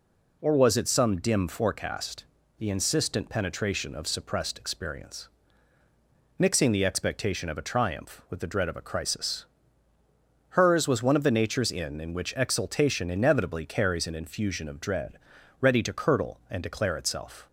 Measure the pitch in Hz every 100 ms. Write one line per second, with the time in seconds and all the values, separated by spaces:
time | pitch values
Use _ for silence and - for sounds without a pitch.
0 | _ _ _ _ 151 147 123 104 95 -
1 | 117 92 113 107 87 - 110 - 78 -
2 | - - _ _ _ _ 107 95 - 160
3 | - 110 - 117 92 - 104 90 76 65
4 | 82 - - 98 - - - - 80 69
5 | - - - _ _ _ _ _ _ _
6 | _ _ _ - 185 - 135 101 95 -
7 | 95 80 107 90 82 80 - 123 110 73
8 | - - _ 98 87 101 85 73 - 90
9 | 80 - - - - _ _ _ _ _
10 | _ _ _ _ _ - 180 170 143 120
11 | 123 151 143 113 110 - 117 85 78 76
12 | 82 85 87 - 127 - 95 - 147 -
13 | 87 90 127 139 87 82 78 - 98 85
14 | 85 82 80 - 104 85 78 73 - 90
15 | 62 - _ - - _ 131 123 101 -
16 | - 120 67 - _ 90 78 - 101 76
17 | - 73 - - -